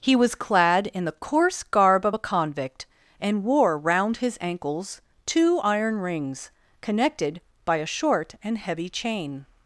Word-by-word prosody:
He 265 Hz, 0 st, +5 dB
was 245 Hz, -2 st, +4 dB
clad 180 Hz, 0 st, +3 dB
in 185 Hz, -4 st, -6 dB
the 155 Hz, -, -2 dB
coarse 330 Hz, -, +1 dB
garb 190 Hz, -1 st, +5 dB
of 210 Hz, +1 st, +2 dB
a 220 Hz, -, -2 dB
convict, 150 Hz, -, -3 dB, 0.3 s
and 205 Hz, 0 st, -1 dB
wore 255 Hz, -, +3 dB
round 185 Hz, +9 st, +1 dB
his 245 Hz, -1 st, -3 dB
ankles 175 Hz, +1 st, -6 dB, 0.2 s
two 335 Hz, +1 st, +3 dB
iron 215 Hz, +1 st, +1 dB
rings, 150 Hz, -8 st, -6 dB, 0.3 s
connected 220 Hz, -, -1 dB, 0.2 s
by 165 Hz, -1 st, +2 dB
a 155 Hz, 0 st, -5 dB
short 270 Hz, -, -1 dB
and 225 Hz, +1 st, -3 dB
heavy 175 Hz, -3 st, -6 dB
chain. 155 Hz, -, -5 dB
195 Hz, 155 wpm, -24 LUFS, 165-230 Hz, 0.3 s, He